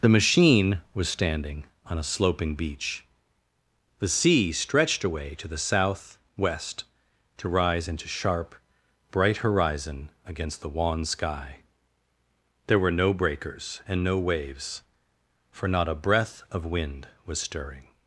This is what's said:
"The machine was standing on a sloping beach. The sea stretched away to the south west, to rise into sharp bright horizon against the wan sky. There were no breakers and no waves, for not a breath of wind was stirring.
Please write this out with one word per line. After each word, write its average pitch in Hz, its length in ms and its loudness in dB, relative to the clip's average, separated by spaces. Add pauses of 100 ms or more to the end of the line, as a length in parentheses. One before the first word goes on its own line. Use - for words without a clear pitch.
"The 117 80 8
machine 107 720 6 (140)
was 92 120 0
standing 76 580 -4 (200)
on 82 140 -6
a 78 40 -6
sloping 82 520 0
beach. 76 500 -8 (960)
The 101 80 -2
sea 123 440 4
stretched - 520 0
away 78 320 -4
to - 120 -14
the 78 120 -8
south 98 580 -2 (180)
west, - 500 -4 (520)
to - 100 -8
rise 87 400 2
into 82 200 -8
sharp 87 480 -4 (540)
bright 98 280 2
horizon 76 720 0 (140)
against 82 380 -6
the 78 80 -6
wan 80 340 0
sky. 71 580 -6 (1040)
There 107 100 4
were 92 140 2
no 92 200 2
breakers 85 760 -4
and 90 160 -2
no 92 160 0
waves, 76 640 -4 (640)
for - 180 -4
not 90 200 2
a 80 80 -2
breath 101 560 0
of 87 120 -4
wind 78 440 -4 (180)
was 80 140 -6
stirring. 69 480 -10 (200)